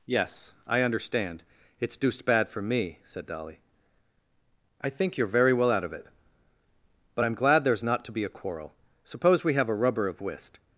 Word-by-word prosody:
"Yes; - - -2
I 120 +2 +3
understand. 110 -7 -2 0.4
It's - - -4
deuced 130 -3 -1
bad 115 -3 +4
for - - -8
me," 100 -7 -2
said - - -12
Dolly. 80 -1 -10 1.2
"I 140 - -2
think 180 +7 -2
you're - - +1
very 125 +5 +5
well 125 -1 +4
out 95 - +1
of 85 - -7
it. - - -13 1.1
But 120 - +2
I'm 115 -1 +1
glad 140 +5 +5
there's 120 -3 +2
not 120 +1 -1
to - - -10
be 110 -1 -4
a 100 - -3
quarrel. 75 -4 -10 0.3
Suppose 180 0 +3
we 155 -4 +2
have 135 -4 +2
a 110 - +1
rubber 110 -2 +1
of 90 - -7
whist." - - -9
120 Hz, 190 wpm, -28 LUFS, 100-130 Hz, 1.2 s, very